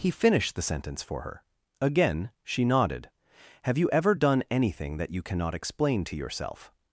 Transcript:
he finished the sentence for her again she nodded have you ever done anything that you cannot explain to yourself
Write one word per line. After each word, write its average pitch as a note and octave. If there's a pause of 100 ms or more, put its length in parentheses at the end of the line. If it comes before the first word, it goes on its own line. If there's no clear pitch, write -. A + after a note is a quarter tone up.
he F#3
finished F3+
the F2 (100)
sentence C#2+
for C2+
her - (380)
again C3 (120)
she -
nodded A2 (540)
have B2+
you E3+
ever F3
done C#3
anything F2+
that E2
you F2+
cannot E2+
explain A#2+
to D#2+
yourself - (200)